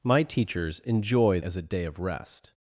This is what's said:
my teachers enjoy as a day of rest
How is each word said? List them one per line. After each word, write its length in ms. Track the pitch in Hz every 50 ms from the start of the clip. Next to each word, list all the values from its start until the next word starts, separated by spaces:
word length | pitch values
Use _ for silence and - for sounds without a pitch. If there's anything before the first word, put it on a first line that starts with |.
| -
my 200 | 123 127 147 160
teachers 560 | - - 131 110 - - 90 85 78 80 -
enjoy 600 | _ 123 117 110 101 104 123 120 117 104 92 90
as 140 | - 90 85
a 40 | 92
day 220 | 82 78 - 90
of 160 | 85 82 73 -
rest 540 | 90 92 82 - - - - - - - _ _ _ _